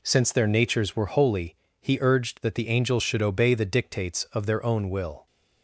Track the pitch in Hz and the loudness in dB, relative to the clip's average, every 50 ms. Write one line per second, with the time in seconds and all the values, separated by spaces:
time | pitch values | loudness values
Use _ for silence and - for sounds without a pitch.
0 | _ - - 135 120 - - 127 110 104 104 113 120 - - 120 107 95 - 113 | _ 2 2 2 2 2 2 2 2 4 4 2 2 2 0 -2 -2 -2 -2 -4
1 | 104 90 - 143 143 127 104 92 85 82 _ _ _ _ _ _ _ - 135 - | -4 0 2 2 2 2 2 -2 -4 -6 _ _ _ _ _ _ _ -2 0 2
2 | 135 127 131 131 120 - - - - 113 - - 113 110 113 123 123 117 127 113 | 4 2 2 2 0 -4 -10 -4 -6 -4 -4 -4 -4 0 0 0 2 2 0 0
3 | - - - 107 107 104 95 104 120 123 123 110 110 92 - 127 - _ - 104 | 0 -2 -2 0 0 0 2 2 2 2 4 2 0 0 0 -2 -2 _ -8 -6
4 | 92 87 - - - _ - 113 104 104 107 110 - 120 117 110 101 92 92 98 | -6 -6 -6 -8 -10 _ -6 -6 -2 -2 -2 -2 0 -2 -2 -2 -2 -2 -4 -4
5 | 90 82 73 - _ _ _ _ _ _ _ _ | -6 -6 -10 -14 _ _ _ _ _ _ _ _